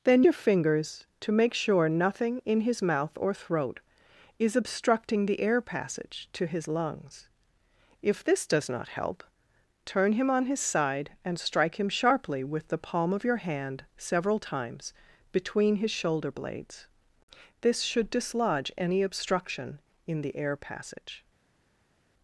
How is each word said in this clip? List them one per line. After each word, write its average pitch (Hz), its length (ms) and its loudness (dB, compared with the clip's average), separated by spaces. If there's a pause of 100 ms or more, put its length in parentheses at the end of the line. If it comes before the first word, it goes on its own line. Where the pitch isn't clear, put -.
Then 254 200 8
your 339 100 8
fingers 156 720 2 (140)
to - 140 -2
make 226 200 4
sure 175 360 4
nothing 202 560 0
in 220 160 2
his 233 200 0
mouth 156 360 0
or 196 160 0
throat 156 480 -4 (580)
is 226 160 0
obstructing 226 720 0
the 196 160 -2
air 233 200 2
passage - 720 -10
to 180 140 -4
his 156 220 -6
lungs. 156 580 -6 (760)
If 202 220 0
this 359 240 2
does 151 220 0
not 123 180 -6
help, - 380 -6 (600)
turn 202 280 2
him 262 180 2
on 254 140 2
his 269 160 -2
side 143 500 0 (140)
and 175 120 -2
strike 165 440 0
him 202 80 0
sharply 196 560 2
with 156 240 -6
the 160 80 0
palm 170 360 0
of 202 120 -4
your 240 120 0
hand 139 460 -6 (140)
several 196 420 0
times 127 540 -8 (400)
between 208 440 2
his 214 140 -2
shoulder 156 400 -2
blades. - 560 -10 (720)
This 233 220 2
should - 280 0
dislodge 220 680 0
any 180 260 0
obstruction 147 760 -4 (280)
in 160 140 -2
the 143 160 -6
air 147 180 -2
passage. - 680 -14 (1000)